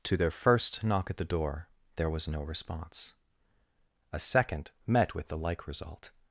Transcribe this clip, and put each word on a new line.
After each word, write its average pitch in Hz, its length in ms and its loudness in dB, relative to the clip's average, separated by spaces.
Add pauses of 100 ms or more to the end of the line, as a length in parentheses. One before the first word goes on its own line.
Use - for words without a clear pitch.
To - 140 2
their 85 140 4
first - 520 4
knock 101 260 2
at - 80 -6
the 90 80 -2
door 78 420 -2 (280)
there 82 140 0
was 78 180 -2
no 78 140 -4
response. 80 720 -8 (1000)
A 76 60 -4
second 90 520 2 (140)
met 113 300 2
with - 120 -6
the 80 100 -4
like 82 300 -4
result. - 440 -10 (180)